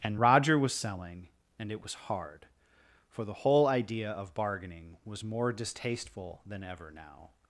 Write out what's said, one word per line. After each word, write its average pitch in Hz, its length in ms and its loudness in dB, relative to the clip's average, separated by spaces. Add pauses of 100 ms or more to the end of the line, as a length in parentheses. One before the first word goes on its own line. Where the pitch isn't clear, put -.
And 107 180 -2
Roger 139 380 8
was 139 160 2
selling, 90 540 -8 (320)
and 107 120 -6
it 107 120 -8
was - 220 -12
hard; 78 400 -6 (640)
for 113 160 -8
the 101 80 -8
whole 143 340 6
idea 113 440 0
of 92 240 -8
bargaining 87 720 -6
was 107 180 -10
more 117 300 0
distasteful 107 920 -8
than 101 200 -12
ever 87 260 -12
now. 76 380 -20 (200)